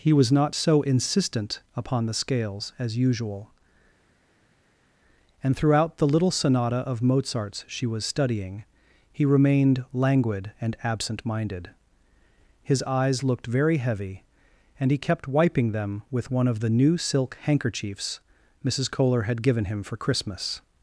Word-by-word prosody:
He 155 -1 +4
was 135 -4 +5
not 145 +1 +4
so 155 -3 +4
insistent 130 - 0 0.2
upon 120 -1 -2
the 110 - -4
scales 110 -4 -3
as 120 -3 -4
usual, 115 -5 -1 1.9
and 135 -1 +1
throughout 155 +1 +3
the 155 - +2
little 160 +5 +4
sonata 125 -6 +1
of 125 -3 -5
Mozart's 125 -5 -1
she 125 - -4
was 110 -2 -4
studying, 110 -8 -2 0.5
he 150 - 0
remained 140 -2 +5
languid 125 -6 +1
and 115 -2 -4
absent 110 -1 -4
minded. 105 -6 -5 0.9
His 135 -2 0
eyes 130 0 0
looked 125 -1 -1
very 145 +7 +2
heavy, 100 -7 -5 0.6
and 135 -1 +1
he 145 - +2
kept 150 +2 -2
wiping 140 -4 +3
them 105 -1 -5
with 125 -1 -4
one 125 -1 +2
of 120 -3 -1
the 115 0 -1
new 135 +9 +5
silk 135 -6 -1
handkerchiefs 125 -8 -2 0.4
Missus 130 -1 0
Kohler 125 -1 +1
had 115 +1 -3
given 115 -4 +2
him 105 +1 -5
for 90 - -9
Christmas. - - -3
125 Hz, 145 wpm, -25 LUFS, 110-140 Hz, 1.9 s, was